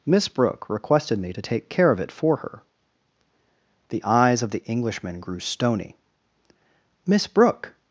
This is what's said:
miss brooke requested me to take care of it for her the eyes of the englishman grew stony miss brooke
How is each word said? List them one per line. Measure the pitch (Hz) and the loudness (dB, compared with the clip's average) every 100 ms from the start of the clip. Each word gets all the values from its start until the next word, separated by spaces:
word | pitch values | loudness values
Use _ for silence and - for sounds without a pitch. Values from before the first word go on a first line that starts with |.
miss | - 196 202 | 2 2 2
brooke | - 120 - - | 0 0 0 -8
requested | 107 - 147 - 104 | -8 2 2 2 -4
me | 90 | -4
to | 92 | -10
take | - 117 - | -4 -6 -4
care | - 175 | 2 2
of | 95 | 2
it | - | -4
for | - 156 147 | -2 -2 0
her | - 117 _ _ _ _ _ _ _ _ _ _ _ _ _ | -4 -16 _ _ _ _ _ _ _ _ _ _ _ _ _
the | 113 | -6
eyes | - 117 123 123 | 2 4 4 2
of | 113 | -2
the | 101 | -6
englishman | - 117 117 104 92 87 | -4 -4 -4 -6 -10 -10
grew | 90 90 | -10 -8
stony | - - 123 110 82 - _ _ _ _ _ _ _ _ _ _ 175 | -8 -2 0 0 -6 -18 _ _ _ _ _ _ _ _ _ _ 0
miss | 202 - | 0 2
brooke | - 233 - - _ _ | 2 2 2 -12 _ _